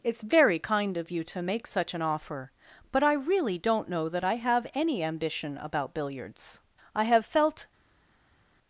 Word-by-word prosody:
It's 235 -1 -3
very 215 - +6
kind 205 0 -1
of 170 0 -6
you 170 -2 -3
to 180 +1 -7
make 200 +6 -3
such 180 -3 -2
an 170 - -5
offer, 155 -4 -4 0.4
but 270 +2 +3
I 295 0 +6
really 290 - 0
don't 225 +4 +1
know 165 -2 -2
that 180 +2 -4
I 190 +5 +1
have 240 0 +1
any 280 - 0
ambition 160 -2 -4
about 150 -3 -4
billiards. 140 -5 -8 0.4
I 215 - +2
have 230 0 +5
felt 305 +5 +1
185 Hz, 175 wpm, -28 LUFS, 160-240 Hz, 0.4 s, very